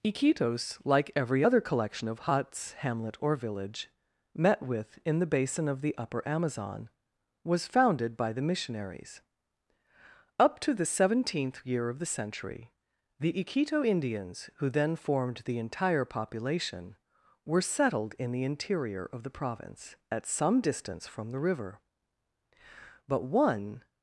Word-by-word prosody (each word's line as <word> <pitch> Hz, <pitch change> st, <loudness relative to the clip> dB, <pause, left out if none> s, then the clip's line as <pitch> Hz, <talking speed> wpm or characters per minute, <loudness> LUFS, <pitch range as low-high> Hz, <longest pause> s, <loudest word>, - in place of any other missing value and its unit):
Iquitos, 215 Hz, -, +2 dB
like 140 Hz, 0 st, +4 dB
every 135 Hz, 0 st, +3 dB
other 240 Hz, +3 st, +7 dB
collection 115 Hz, -, -2 dB
of 110 Hz, 0 st, -5 dB
huts, 135 Hz, -1 st, -1 dB
hamlet, 115 Hz, -6 st, -5 dB
or 150 Hz, +1 st, +2 dB
village 105 Hz, -5 st, -6 dB, 0.4 s
met 190 Hz, +6 st, +4 dB
with 110 Hz, -4 st, -5 dB
in 160 Hz, 0 st, +2 dB
the 180 Hz, -, +3 dB
basin 135 Hz, +3 st, +1 dB
of 140 Hz, -2 st, -1 dB
the 150 Hz, 0 st, 0 dB
Upper 120 Hz, +1 st, -5 dB
Amazon, 120 Hz, -, -3 dB, 0.5 s
was 175 Hz, 0 st, +1 dB
founded 155 Hz, -, +4 dB
by 115 Hz, -2 st, -1 dB
the 130 Hz, -, -4 dB
missionaries. 120 Hz, -, -4 dB, 1.2 s
Up -, -, +7 dB
to 300 Hz, -4 st, +1 dB
the 170 Hz, -, 0 dB
seventeenth 170 Hz, -, +2 dB
year 125 Hz, -2 st, -1 dB
of 120 Hz, -, -8 dB
the 175 Hz, -, -3 dB
century 115 Hz, -1 st, -6 dB, 0.5 s
the 165 Hz, +5 st, 0 dB
Iquito 295 Hz, -, +1 dB
Indians, 115 Hz, -, -1 dB
who 140 Hz, -, -1 dB
then 150 Hz, +4 st, +2 dB
formed 125 Hz, -6 st, -1 dB
the 120 Hz, -2 st, -3 dB
entire 150 Hz, +6 st, +1 dB
population, 110 Hz, -, -4 dB, 0.5 s
were 170 Hz, +5 st, +3 dB
settled 185 Hz, -, +1 dB
in 125 Hz, -2 st, -4 dB
the 125 Hz, +1 st, -2 dB
interior 135 Hz, -, -2 dB
of 125 Hz, -3 st, -11 dB
the 135 Hz, -, -8 dB
province 125 Hz, -4 st, -8 dB, 0.2 s
at -, -, -4 dB
some -, -, +3 dB
distance -, -, -3 dB
from 110 Hz, 0 st, -10 dB
the 130 Hz, -, -5 dB
river. 115 Hz, -, -2 dB, 1.3 s
But -, -, 0 dB
one 105 Hz, +4 st, +1 dB
135 Hz, 140 wpm, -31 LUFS, 115-165 Hz, 1.3 s, other